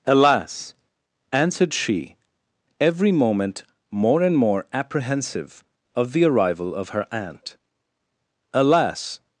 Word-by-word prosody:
'Alas!' 135 +1 +3 0.6
answered 165 +5 +1
she, - - -3 0.6
every 170 +7 +3
moment 100 - 0 0.3
more 110 +10 +2
and 180 -2 +3
more 100 -3 +1
apprehensive 135 - -5 0.3
of 120 0 -1
the 165 +4 +3
arrival 90 - +1
of 95 -2 -7
her 105 -1 -4
aunt, 100 -9 -9 1.0
'alas! 145 +6 +1
130 Hz, 100 wpm, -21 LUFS, 105-155 Hz, 1.0 s, Alas